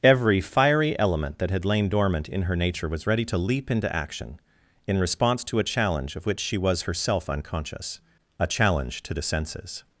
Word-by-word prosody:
Every 120 -7 +7
fiery 150 +7 +4
element 80 -8 0
that 90 0 -2
had 95 -2 -1
lain 105 +1 +2
dormant 95 -6 +1
in 95 +1 -3
her 90 0 -1
nature 85 -1 -1
was 80 0 -6
ready 110 +2 +2
to 95 - -2
leap 125 +10 -1
into 110 -6 0
action, 70 -6 -6 0.5
in 100 - +1
response 120 +7 +2
to 115 -2 -1
a - - +3
challenge 70 -6 -1
of - - -10
which - - -1
she - - -1
was 95 -2 +1
herself 85 +1 -1
unconscious 75 +2 -6 0.4
a - - +2
challenge 65 -3 +1
to - - -6
the - - -5
senses. 80 0 -4
95 Hz, 190 wpm, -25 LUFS, 80-110 Hz, 0.5 s, Every